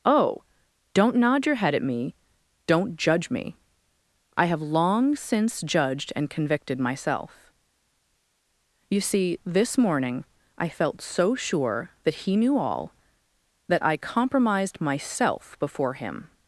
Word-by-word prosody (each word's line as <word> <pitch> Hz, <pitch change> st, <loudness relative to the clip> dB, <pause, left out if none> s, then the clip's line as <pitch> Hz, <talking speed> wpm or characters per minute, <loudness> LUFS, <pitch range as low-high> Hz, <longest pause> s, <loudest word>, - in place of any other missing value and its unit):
"Oh! -, -, +4 dB, 0.5 s
don't 225 Hz, +5 st, +5 dB
nod 255 Hz, +4 st, +4 dB
your 295 Hz, -2 st, +3 dB
head 160 Hz, -, +2 dB
at -, -, +1 dB
me, 125 Hz, 0 st, -3 dB, 0.5 s
don't 165 Hz, +1 st, +2 dB
judge 165 Hz, +5 st, +2 dB
me! 255 Hz, -, -5 dB, 0.8 s
I -, -, +6 dB
have 170 Hz, -2 st, 0 dB
long 185 Hz, -, +2 dB
since 230 Hz, -6 st, -1 dB
judged 145 Hz, -4 st, 0 dB
and 145 Hz, 0 st, -3 dB
convicted 150 Hz, -4 st, -2 dB
myself. 130 Hz, +1 st, -4 dB, 1.4 s
You 200 Hz, 0 st, +2 dB
see, 190 Hz, -3 st, +1 dB
this 195 Hz, +9 st, +1 dB
morning 135 Hz, -, +2 dB, 0.3 s
I 170 Hz, -, -1 dB
felt 160 Hz, -1 st, -2 dB
so 185 Hz, +6 st, +1 dB
sure 260 Hz, -, -2 dB
that -, -, -1 dB
he 195 Hz, 0 st, +1 dB
knew 255 Hz, +6 st, +4 dB
all, -, -, -3 dB, 0.8 s
that 175 Hz, -2 st, +3 dB
I 155 Hz, -, +3 dB
compromised 220 Hz, -, +1 dB
myself 145 Hz, -3 st, -2 dB
before -, -, -2 dB
him. -, -, -10 dB
180 Hz, 130 wpm, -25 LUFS, 150-230 Hz, 1.4 s, I